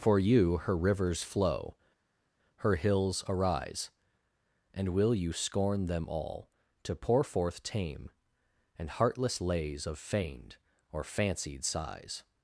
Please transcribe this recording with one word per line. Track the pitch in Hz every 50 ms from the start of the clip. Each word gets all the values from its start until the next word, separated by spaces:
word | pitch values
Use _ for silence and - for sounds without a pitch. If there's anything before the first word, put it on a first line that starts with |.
For | - 113 104
you | 98 95 104 123 123 92 85 87
her | 82 - - 95
rivers | 82 85 98 104 92 95 87 82 -
flow, | - - - 104 95 87 67 50 50 50 - _ _ _ _ _ _ _ _ _ _ _ _ _ _ _ _ _
her | - 110 95
hills | 87 - 104 101 98 95 95 90 - -
arise! | - 98 92 95 92 85 67 - 50 - - - - _ _ _ _ _ _ _ _ _ _ _ _ _ _ _ _ -
And | 95 98 92
will | 87 95 104 117 123
you | 98 87 85 82
scorn | - - - - 101 98 101 101 101 95
them | 85 87 85 80
all, | - 78 78 73 - - - - _ _ _ _ _ _ _ _
to | - 87
pour | - - - 117 135 151
forth | - - 95 87 87 - - -
tame | - - 110 92 78 69 65 65 - _ _ _ _ _ _ _ _ _ _ _ _ _
And | - 85 82
heartless | - - 113 123 - 127 127 120 - -
lays | 90 87 87 85 78 76 71 71 -
of | 82 78
feigned | - - - - 104 90 78 67 58 53 - - _ _ _ _ _ _ _
or | - 76 71
fancied | - - - 104 98 87 - - 78 69 69 -
sighs? | - - 90 78 - - - - - - - _ _ _ _